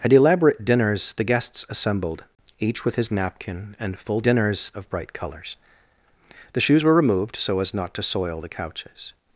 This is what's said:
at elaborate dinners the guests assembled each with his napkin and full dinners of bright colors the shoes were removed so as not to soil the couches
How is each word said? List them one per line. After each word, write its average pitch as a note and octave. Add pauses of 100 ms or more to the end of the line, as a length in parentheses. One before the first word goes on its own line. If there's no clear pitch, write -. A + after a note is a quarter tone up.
at B2+
elaborate D3+
dinners G#2+
the A2+
guests -
assembled F#2 (360)
each A2
with A#2+
his A#2
napkin G2
and F#2+
full A2
dinners A2
of G2
bright -
colors - (960)
the B2
shoes D3+
were D#3+
removed A2
so F#2+
as F#2+
not F#2
to G#2
soil F2
the E2
couches - (220)